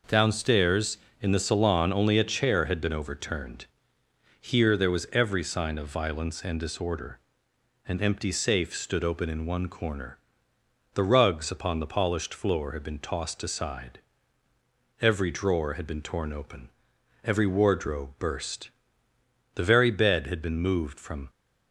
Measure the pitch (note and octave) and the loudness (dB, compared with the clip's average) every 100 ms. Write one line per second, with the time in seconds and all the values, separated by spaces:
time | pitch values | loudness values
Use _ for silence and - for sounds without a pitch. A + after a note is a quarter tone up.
0 | - A2 A2 G#2 - A2 F2 G2 G#2+ - | 4 4 4 2 2 4 4 2 0 -8
1 | _ _ G2 G2 - G#2 G#2+ F2 E2+ G2 | _ _ 0 0 2 4 4 4 2 2
2 | G#2+ G#2+ A2 - C#3 F#2+ D#2 D#2+ D#2+ D#2 | 4 4 2 0 2 2 0 -2 -2 -4
3 | D2 C#2+ - D#2 C2 A#1 - _ _ _ | -6 -10 -6 -8 -8 -14 -18 _ _ _
4 | _ _ _ _ - B2 A2 G#2 F#2+ F2 | _ _ _ _ 0 4 6 6 2 2
5 | - A#2+ A#2 F#2+ D#2 F2+ D#2+ D2+ D2 D#2+ | 0 0 2 0 -2 -4 -2 -4 -4 -4
6 | D#2+ D2+ E2 - F#2 E2 E2 - F2 E2+ | -4 -2 -6 -6 -6 -4 -4 -6 -4 -4
7 | A1+ - _ _ _ _ _ _ - F2+ | -8 -14 _ _ _ _ _ _ -6 0
8 | G#2 G2 G2+ F2 - G2+ E2 - - F2 | 0 0 -2 -2 2 2 0 -6 -4 0
9 | E2+ E2 E2 D#2+ D#2+ F2+ F2 - E2 C#2+ | 0 -2 -4 -4 -2 -2 -4 -6 -6 -6
10 | B1+ - _ _ _ _ _ _ _ - | -10 -14 _ _ _ _ _ _ _ -2
11 | F#2+ B2+ A2 D#2 D#2 - F2+ D#2+ D#2 - | 4 6 6 2 -6 -4 -4 -2 -2 0
12 | F2+ E2+ - - G#2 E2 D2 D2+ D2+ D2+ | 0 0 -4 -4 0 0 -2 -8 -8 -8
13 | - F2 D#2+ - E2 - D#2 C2 B1+ - | -6 -6 -6 -8 -8 -6 -6 -8 -14 -18
14 | _ _ _ _ _ _ _ _ _ _ | _ _ _ _ _ _ _ _ _ _
15 | A2+ G2+ F#2 D#2 G2 F2 D2+ D2+ D#2+ D#2 | 2 2 -2 0 0 0 -2 -6 -6 -8
16 | - E2+ D#2 D2 D2 C2+ C2 _ _ _ | -6 -6 -4 -8 -10 -16 -18 _ _ _
17 | _ _ A2+ G#2 G2+ F#2+ G#2 F2 D#2+ D2 | _ _ -2 0 2 4 4 2 -2 -6
18 | C#2 - E2+ C2+ - - - _ _ _ | -8 -6 -6 -4 -8 -12 -14 _ _ _
19 | _ _ _ _ _ - F2+ A#2+ B2 F#2+ | _ _ _ _ _ -4 4 4 4 4
20 | G#2+ E2+ D2 E2+ E2 D#2+ F2+ F#2 D2+ - | 2 2 0 -6 -4 -2 0 0 -2 -10
21 | - D2+ C#2 _ _ _ _ | -12 -10 -10 _ _ _ _